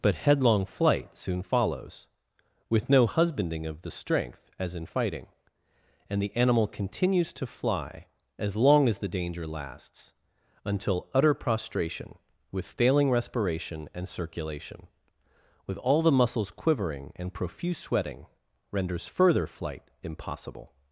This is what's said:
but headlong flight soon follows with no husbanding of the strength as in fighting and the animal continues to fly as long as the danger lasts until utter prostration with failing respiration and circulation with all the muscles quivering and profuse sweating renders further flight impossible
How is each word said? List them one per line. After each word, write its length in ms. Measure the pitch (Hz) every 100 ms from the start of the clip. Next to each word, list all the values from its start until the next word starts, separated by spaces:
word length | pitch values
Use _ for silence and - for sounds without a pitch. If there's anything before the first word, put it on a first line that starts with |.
but 140 | 107
headlong 500 | 92 - 143 127 104
flight 500 | 95 - 165 80 -
soon 280 | - - 90
follows 640 | - 123 101 67 50 - - _ _ _ _ _ _
with 200 | 113 -
no 160 | 139
husbanding 640 | 117 - 170 135 87 80 80
of 160 | 80
the 80 | 87
strength 580 | - - 156 65 - _ -
as 160 | 92
in 140 | 87 82
fighting 400 | 135 113 76 - _ _ _ _ _ _ _ _
and 100 | 101
the 160 | 101
animal 320 | 120 123 120 107
continues 640 | - 98 - 185 185 165
to 120 | -
fly 640 | 135 - 120 92 69 - - _ _ -
as 160 | 104
long 340 | 101 131 147 131
as 100 | 101
the 100 | 98
danger 380 | 92 87 85 80
lasts 680 | 78 69 64 - - - _ _ _ _ _
until 460 | 101 101 - 90 -
utter 220 | 131 151
prostration 840 | 143 - 110 - 101 82 - - - _ _ _
with 160 | 98 -
failing 440 | - 120 143 143
respiration 800 | 120 - 123 98 82 - 80 76
and 140 | 90 92
circulation 760 | - 82 - 78 76 - - 87 _ _ _ _ _ _ _ -
with 100 | 95
all 240 | 123 151
the 120 | 160
muscles 380 | 131 123 117 101
quivering 640 | - - 135 90 69 69 -
and 180 | 90
profuse 440 | - 87 - 175 175
sweating 520 | - 113 78 64 - _ _ _ _
renders 380 | 101 90 87 -
further 400 | - 185 120 80
flight 340 | - 80 69 _ _
impossible 680 | 85 78 - 73 - 57 57 _ _